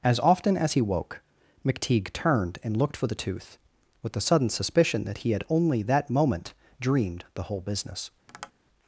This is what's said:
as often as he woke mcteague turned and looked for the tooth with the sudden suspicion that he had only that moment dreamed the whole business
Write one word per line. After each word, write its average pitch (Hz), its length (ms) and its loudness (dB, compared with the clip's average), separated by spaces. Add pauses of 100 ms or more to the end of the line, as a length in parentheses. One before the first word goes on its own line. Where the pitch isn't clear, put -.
as 123 160 4
often 180 380 4
as 160 160 0
he 139 80 4
woke 98 400 -2 (440)
mcteague 123 460 0
turned 104 520 0
and 107 120 -2
looked 135 220 0
for 131 100 -2
the 110 80 -4
tooth - 420 -8 (440)
with 117 120 -6
the 104 80 0
sudden 139 280 4
suspicion 117 540 2
that 101 160 -6
he 117 120 -2
had 101 180 -2
only 160 340 0
that 131 260 0
moment 123 440 0 (260)
dreamed 120 460 -2 (100)
the - 80 -6
whole 98 180 -6
business - 500 -8 (760)